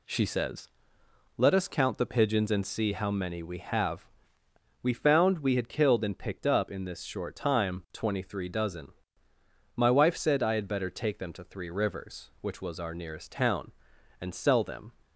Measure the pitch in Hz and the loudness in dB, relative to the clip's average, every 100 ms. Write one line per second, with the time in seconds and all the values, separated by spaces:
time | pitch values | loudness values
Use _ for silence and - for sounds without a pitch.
0 | - - 104 92 71 58 - _ _ _ | -6 0 0 0 -4 -6 -16 _ _ _
1 | _ _ _ - 127 190 - - 131 - | _ _ _ 2 4 4 0 0 0 2
2 | 120 123 107 107 104 101 95 - 107 95 | 0 2 4 4 2 0 0 -2 -2 0
3 | 104 101 90 85 82 90 - 110 90 85 | -2 0 -2 -6 -8 -10 -4 -2 -2 -4
4 | _ _ _ _ _ _ _ _ 123 120 | _ _ _ _ _ _ _ _ -4 0
5 | 147 156 185 180 135 123 117 - 147 117 | 4 6 4 4 2 0 0 2 4 4
6 | 104 98 - 95 139 127 98 95 92 87 | 2 -2 -6 -2 0 2 0 -6 -6 -8
7 | - 101 87 - 143 131 95 90 - - | -8 -6 -8 -4 0 2 2 -2 -8 -4
8 | 110 98 90 98 90 107 107 87 71 _ | -2 -2 -4 -6 -4 -2 -2 -4 -14 _
9 | _ _ _ _ _ _ _ - 120 127 | _ _ _ _ _ _ _ 0 4 6
10 | 156 - 160 139 113 110 98 101 95 - | 4 2 0 0 0 -2 -2 -4 -4 -4
11 | 110 101 90 87 87 98 87 90 104 87 | -6 -4 -8 -10 -14 -10 -6 -2 -2 -2
12 | - - - _ 104 - 90 85 85 85 | -12 -16 -18 _ -8 -6 -8 -6 -6 -6
13 | 82 78 - - 123 90 - - _ - | -8 -10 -12 0 2 2 -4 -20 _ -20
14 | _ _ 92 - 147 123 101 58 117 _ | _ _ -8 0 2 2 2 -8 -14 _
15 | _ | _